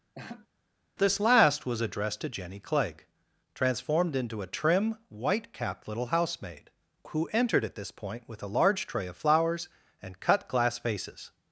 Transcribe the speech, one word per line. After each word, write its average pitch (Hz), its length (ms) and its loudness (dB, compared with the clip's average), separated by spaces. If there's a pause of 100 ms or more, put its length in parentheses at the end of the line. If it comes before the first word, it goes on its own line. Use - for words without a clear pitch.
(960)
This 196 220 2
last 208 440 6
was 120 160 -2
addressed 107 420 -2
to 151 60 -4
Jenny 95 300 -8
Clegg, 101 480 -2 (480)
transformed 147 600 0
into 113 260 -2
a 92 60 -6
trim, 202 500 0 (120)
white 139 420 -4
capped - 340 -4
little 110 200 -4
housemaid, 120 640 -4 (400)
who 156 220 -2
entered 220 320 2
at 101 120 -6
this 101 160 -8
point 107 360 -8
with 113 140 -10
a 101 60 -6
large 160 400 2
tray 98 180 -2
of 87 100 -8
flowers 165 520 0 (340)
and 95 160 -12
cut - 300 2
glass 120 320 0
vases. - 500 -6 (220)